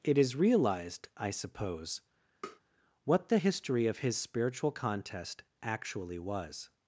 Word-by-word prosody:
It 145 -1 +4
is 130 -2 +6
realized, 100 - +3
I 105 - -3
suppose, 85 -5 -5 1.0
what 180 0 +4
the 230 - +6
history 180 - +3
of 110 - -1
his 125 -6 0
spiritual 125 +5 0
contest 100 - -5 0.2
actually 100 -6 -5
was? 85 -5 -6
110 Hz, 120 wpm, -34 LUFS, 90-140 Hz, 1.0 s, is